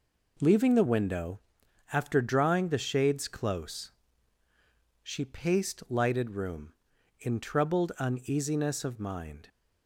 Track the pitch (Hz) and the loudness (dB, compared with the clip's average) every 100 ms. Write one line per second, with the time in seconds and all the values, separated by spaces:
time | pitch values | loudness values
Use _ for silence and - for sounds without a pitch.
0 | _ _ _ _ 143 214 254 240 156 113 | _ _ _ _ 4 6 6 4 4 2
1 | 98 90 85 95 _ _ _ _ _ 147 | 2 -2 -4 -10 _ _ _ _ _ -4
2 | - 147 123 135 151 180 185 143 - 139 | 2 0 2 2 4 2 0 -2 0 2
3 | 139 139 - - 113 90 78 - - _ | 2 0 -6 -4 -2 -2 -6 -12 -14 _
4 | _ _ _ _ _ _ _ _ _ _ | _ _ _ _ _ _ _ _ _ _
5 | - - 135 - 170 190 190 - - 120 | -10 -6 -6 -4 0 2 0 -10 -4 0
6 | 120 127 120 98 92 80 76 _ _ _ | 2 2 -2 -2 -4 -6 -12 _ _ _
7 | _ _ 123 113 - 147 151 180 170 - | _ _ -2 -2 0 0 2 0 0 -2
8 | 131 127 127 139 143 151 147 143 139 113 | -4 -2 -2 -2 -2 -2 -2 -2 -6 -6
9 | 101 92 80 73 - _ _ _ | -6 -6 -10 -14 -20 _ _ _